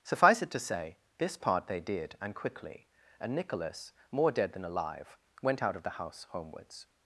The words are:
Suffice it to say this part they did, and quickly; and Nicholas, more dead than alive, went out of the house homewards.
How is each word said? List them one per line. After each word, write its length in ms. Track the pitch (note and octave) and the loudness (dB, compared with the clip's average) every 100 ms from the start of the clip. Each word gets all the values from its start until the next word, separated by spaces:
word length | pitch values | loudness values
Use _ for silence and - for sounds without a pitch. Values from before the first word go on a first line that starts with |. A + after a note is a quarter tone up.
Suffice 380 | - - F3+ A#3 | -4 8 8 8
it 100 | F3+ | 0
to 80 | B2+ | -4
say 380 | - F2+ D#2+ - _ - | -2 -4 -4 -10 _ -4
this 200 | F3 - | -4 0
part 300 | - F2+ - | 2 2 2
they 120 | F2+ | -6
did, 360 | E2 F#2+ D#2 - | -2 -4 -4 -8
and 140 | G#2 | -8
quickly; 520 | G2+ B2+ - E2 - _ _ _ _ | -4 -6 -6 -14 -14 _ _ _ _
and 160 | A2+ | -4
Nicholas, 560 | D3 F#3 F#2+ E2 - - _ _ | -4 -4 -4 -4 -8 -16 _ _
more 200 | C3+ D#3 | 2 4
dead 220 | A#2+ F#2+ | 4 0
than 120 | F#2+ | -2
alive, 520 | F2+ F2 D#2+ D#2 - - _ - | -4 -2 -4 -6 -14 -20 _ -2
went 200 | C3 C3+ | -2 2
out 140 | A2 | -2
of 80 | F2+ | -2
the 80 | - | -6
house 360 | - E2 - - | -6 -8 -8 -10
homewards. 560 | F#2 D#2+ - - - - _ | -10 -10 -14 -16 -20 -20 _